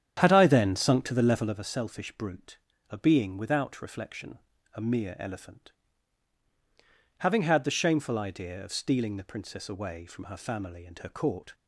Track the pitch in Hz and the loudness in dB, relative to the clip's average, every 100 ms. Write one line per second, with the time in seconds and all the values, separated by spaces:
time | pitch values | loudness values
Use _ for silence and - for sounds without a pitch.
0 | _ - 180 196 180 131 101 92 - 127 | _ 2 6 8 8 8 4 2 2 2
1 | - 127 120 117 107 104 101 135 113 - | 2 2 4 2 -2 -6 -6 -6 -8 -10
2 | 104 - 104 90 - - _ _ _ 104 | -14 -10 -10 -10 -18 -20 _ _ _ 0
3 | 151 151 98 95 110 147 131 - - - | 4 4 2 -6 -2 -2 -2 -8 -12 -10
4 | 110 - - - _ _ _ - 113 120 | -10 -12 -16 -18 _ _ _ -6 -2 -2
5 | 98 - 98 95 - - - _ _ _ | -4 -8 -10 -10 -14 -20 -20 _ _ _
6 | _ _ _ _ _ _ _ _ _ _ | _ _ _ _ _ _ _ _ _ _
7 | _ _ 185 220 165 156 139 - 175 156 | _ _ 2 2 4 4 2 0 2 2
8 | - 113 101 - 90 92 95 - - 131 | 0 -4 -4 -8 -10 -10 -8 -8 0 0
9 | 110 98 95 110 - 92 - 95 98 82 | 0 -6 -8 -12 -10 -12 -10 -8 -8 -8
10 | 85 - 90 95 - 110 95 87 87 85 | -14 -16 -12 -10 -6 -6 -8 -12 -18 -14
11 | 95 - 151 90 - - | -14 -2 -2 -2 -12 -20